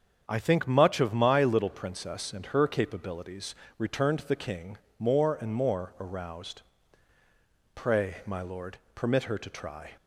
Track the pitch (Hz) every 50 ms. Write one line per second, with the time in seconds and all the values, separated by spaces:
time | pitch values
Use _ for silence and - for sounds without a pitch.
0 | _ _ _ _ _ - 107 113 - - 165 165 - 131 127 139 151 180 - -
1 | 139 107 107 117 117 123 135 143 143 127 113 110 101 92 - - - 92 92 -
2 | - 92 87 95 - - - 98 92 - - 139 147 147 - 135 110 - - 90
3 | - 95 85 85 87 90 90 98 - - - - - - _ - 113 107 - -
4 | 139 143 156 156 - - 143 - - 123 98 85 82 95 104 - _ _ _ _
5 | 110 117 131 143 151 156 151 - - 110 110 120 135 131 101 90 90 90 - -
6 | 98 92 95 92 87 85 82 85 95 - - - - _ _ _ _ _ _ _
7 | _ _ _ _ _ _ _ _ _ _ _ _ _ _ _ - - 127 113 104
8 | 101 92 85 - - 104 95 92 92 90 92 92 90 92 - - _ _ _ -
9 | - 117 131 135 - - 110 98 - 101 - - - 82 73 76 73 - - -
10 | _